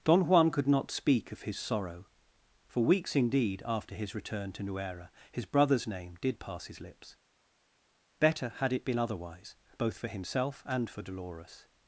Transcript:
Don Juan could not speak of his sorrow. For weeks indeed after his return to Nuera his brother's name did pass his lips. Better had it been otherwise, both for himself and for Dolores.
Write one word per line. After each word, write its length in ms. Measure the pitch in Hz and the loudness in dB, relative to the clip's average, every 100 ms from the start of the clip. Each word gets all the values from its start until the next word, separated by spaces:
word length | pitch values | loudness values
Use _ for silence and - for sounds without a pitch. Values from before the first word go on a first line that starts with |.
Don 240 | - 180 160 | 6 6 6
Juan 240 | 175 160 | 6 6
could 160 | 147 139 | 4 4
not 240 | 139 - | 2 2
speak 400 | - - 123 - | -2 2 2 0
of 100 | 107 | -8
his 180 | - - | -8 -8
sorrow. 460 | - 110 92 87 - _ _ _ _ _ _ | -2 -2 -2 -8 -16 _ _ _ _ _ _
For 160 | 127 | 0
weeks 320 | 117 190 - | 4 4 2
indeed 460 | 143 120 135 110 95 | 2 2 2 0 -2
after 300 | - 110 - | -4 -4 -4
his 200 | 90 104 | -8 -6
return 360 | 107 - 107 98 | -6 -6 -6 -6
to 100 | 92 | -6
Nuera 460 | 98 95 95 87 85 _ - | -6 -4 -6 -8 -14 _ -10
his 140 | - | -8
brother's 420 | 110 143 143 131 - | 0 4 4 4 0
name 280 | 95 90 87 | -6 -8 -4
did 180 | 131 120 | -4 -4
pass 280 | - 87 - | -8 -10 -10
his 120 | - | -12
lips. 380 | 90 - - - _ _ _ _ _ _ _ _ _ _ | -14 -14 -20 -20 _ _ _ _ _ _ _ _ _ _
Better 340 | 156 156 120 - | 2 2 -6 -2
had 140 | 131 | -2
it 140 | 127 | 0
been 140 | - 120 | -2 -2
otherwise, 560 | 117 95 85 85 - - _ - | -2 -4 -8 -12 -18 -20 _ -2
both 200 | 113 - | -2 -2
for 120 | 113 | -8
himself 540 | 101 92 135 135 135 - | -6 -4 -2 -2 -6 -6
and 240 | 127 117 | -4 -4
for 100 | - | -6
Dolores. 680 | 98 92 90 82 82 - _ _ | -10 -8 -8 -10 -14 -20 _ _